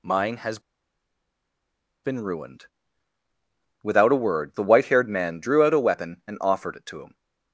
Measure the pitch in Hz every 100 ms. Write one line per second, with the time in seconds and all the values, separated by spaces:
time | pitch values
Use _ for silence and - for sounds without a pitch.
0 | 87 95 104 117 113 110 _ _ _ _
1 | _ _ _ _ _ _ _ _ _ _
2 | - 131 101 85 65 64 - _ _ _
3 | _ _ _ _ _ _ _ _ 104 104
4 | 110 139 110 80 76 - 98 117 123 127
5 | 113 98 87 82 95 151 151 156 117 87
6 | 85 87 - 104 98 95 90 - - 76
7 | 65 _ _ _ _